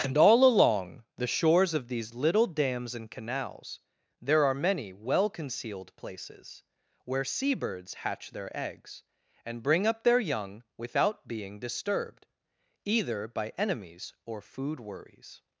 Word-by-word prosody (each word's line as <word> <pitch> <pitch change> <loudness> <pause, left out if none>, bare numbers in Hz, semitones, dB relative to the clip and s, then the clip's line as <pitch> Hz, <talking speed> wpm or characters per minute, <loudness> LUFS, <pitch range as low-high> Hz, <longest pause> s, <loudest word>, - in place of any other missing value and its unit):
And 135 +1 -1
all 225 +11 +9
along 115 - +5
the 125 - -2
shores 170 +4 +4
of 135 -6 -2
these 115 -2 -5
little 165 - +3
dams 125 - -2
and 115 -2 -10
canals, 125 +4 -7 0.4
there 150 +5 +4
are 135 +5 +1
many 145 - -1
well 125 - +1
concealed 120 - -8
places, - - -12 0.4
where 130 +2 -1
seabirds 135 - -2
hatch - - -5
their - - -9
eggs, - - -8 0.4
and 115 0 -7
bring 155 - +3
up 225 0 0
their 240 +1 +6
young 110 - -4
without 120 - -1
being 105 -3 -8
disturbed, 120 - -4 0.6
either 195 - 0
by 110 -1 -5
enemies 105 - -4
or 110 -2 -8
food 135 +8 -6
worries. 105 -4 -14
130 Hz, 140 wpm, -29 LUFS, 110-170 Hz, 0.6 s, all